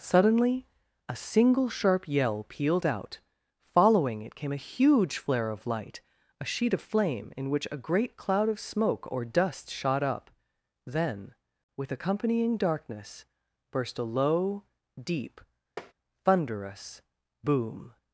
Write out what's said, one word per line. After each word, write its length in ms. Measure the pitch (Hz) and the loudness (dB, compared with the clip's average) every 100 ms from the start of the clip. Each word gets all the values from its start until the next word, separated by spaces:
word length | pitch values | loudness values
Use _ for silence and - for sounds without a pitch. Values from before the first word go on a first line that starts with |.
Suddenly 600 | - 180 208 226 247 254 - _ _ _ - | 4 4 6 4 2 -2 -8 _ _ _ -10
a 80 | |
single 540 | 123 - 214 240 254 254 | -10 0 4 6 4 0
sharp 380 | - 196 185 165 | 0 2 2 0
yell 360 | 143 123 107 - | 0 0 -2 -8
pealed 380 | - 147 175 160 | -2 0 2 0
out. 320 | 110 - - _ _ _ _ | -2 -8 -16 _ _ _ _
Following 600 | _ 175 208 214 135 110 | _ 6 6 6 2 -4
it 120 | 110 | -10
came 200 | - 143 | -8 -6
a 20 | |
huge 600 | 139 - - 277 277 165 - | -6 -8 2 4 6 2 -2
flare 320 | - 127 110 | -2 0 0
of 160 | 107 120 | -4 -4
light, 320 | 113 104 - _ _ _ _ | -4 -6 -16 _ _ _ _
a 60 | |
sheet 280 | - - 240 | -8 -2 0
of 80 | 202 | -2
flame 520 | - 220 196 113 - | 0 0 0 -2 -8
in 140 | - 135 | -8 -2
which 180 | 143 - | -2 -4
a 80 | 143 | -10
great 380 | 120 180 247 | -2 0 0
cloud 320 | - - 196 220 | -6 -2 0 0
of 140 | 208 | -2
smoke 500 | - 208 214 113 - | -6 -2 0 -2 -4
or 140 | 127 | -6
dust 440 | 117 175 185 - - | 0 0 0 -4 -14
shot 320 | - 139 135 | -4 0 0
up. 300 | 139 117 _ _ _ _ _ _ | 0 -4 _ _ _ _ _ _
Then, 500 | - 147 165 101 98 _ _ _ _ | -6 -4 -4 -6 -12 _ _ _ _
with 160 | - 139 | -10 -6
accompanying 680 | 139 185 202 226 233 233 226 | -4 -2 -2 0 0 0 0
darkness, 680 | 185 156 - 107 104 - - _ _ _ _ | 0 -2 -6 -12 -12 -20 -20 _ _ _ _
burst 280 | 135 120 - | -6 -4 -6
a 40 | |
low, 600 | 117 120 139 165 190 202 _ _ _ - | -4 0 2 2 0 -6 _ _ _ -12
deep, 400 | 127 165 113 - - _ _ - - _ _ _ | -6 -4 -6 -14 -20 _ _ -18 -18 _ _ _
thunderous 800 | - 190 139 107 98 101 - - _ _ _ _ | 2 2 2 -6 -10 -14 -18 -20 _ _ _ _
boom. 540 | 123 143 110 - 135 _ _ | 0 0 0 -10 -18 _ _